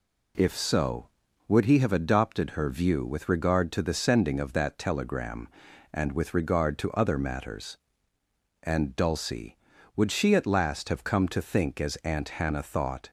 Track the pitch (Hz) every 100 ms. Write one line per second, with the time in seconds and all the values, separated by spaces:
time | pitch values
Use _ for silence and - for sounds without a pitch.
0 | _ _ _ - 92 - - 98 67 60
1 | - _ _ _ - 107 110 143 127 92
2 | 82 104 110 - 76 - 73 67 90 76
3 | 60 73 - 87 87 92 85 - 85 82
4 | - 120 82 69 69 78 73 - - 73
5 | 64 65 58 57 58 - - - _ -
6 | 76 67 - 90 80 87 78 76 98 -
7 | 104 71 69 64 64 53 - - _ _
8 | _ _ _ _ _ _ 80 80 71 65
9 | 85 78 - 58 55 _ _ _ - -
10 | 104 - 208 196 104 98 80 73 - 82
11 | - 101 92 - - 110 76 - 73 -
12 | 80 78 73 - 80 73 - 85 65 65
13 | -